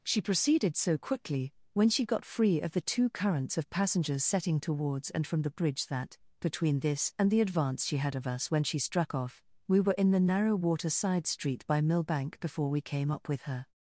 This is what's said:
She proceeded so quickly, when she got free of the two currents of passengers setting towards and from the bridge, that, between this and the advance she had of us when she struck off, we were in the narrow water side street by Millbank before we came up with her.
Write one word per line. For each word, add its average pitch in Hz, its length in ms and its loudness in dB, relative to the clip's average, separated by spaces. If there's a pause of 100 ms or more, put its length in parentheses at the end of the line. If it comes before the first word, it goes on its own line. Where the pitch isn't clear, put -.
She - 180 0
proceeded 208 540 2
so 160 220 0
quickly, 139 560 -4 (200)
when 214 160 4
she 226 160 0
got - 200 -2
free 202 340 2
of 170 120 -4
the 180 100 0
two - 280 0
currents 165 480 -2
of 156 120 -4
passengers 165 540 0
setting 170 360 0
towards 147 520 -4
and 160 140 -2
from 156 180 -2
the 147 80 -2
bridge, 147 360 -2
that, 127 300 -6 (220)
between 156 400 0
this 147 380 -2
and 202 120 2
the 220 120 4
advance 160 440 0
she 151 120 -2
had 135 180 -2
of 131 120 -4
us 127 240 -4
when 151 120 2
she 147 160 -2
struck - 340 -2
off, 127 280 -6 (260)
we 190 120 6
were 190 160 2
in 190 160 4
the 190 80 4
narrow 196 360 2
water 170 340 0
side 180 380 0
street - 400 -4
by 151 140 2
Millbank 156 580 0
before 147 300 -2
we 143 120 0
came 143 300 -2
up - 180 -4
with 143 140 -2
her. 131 260 -6 (220)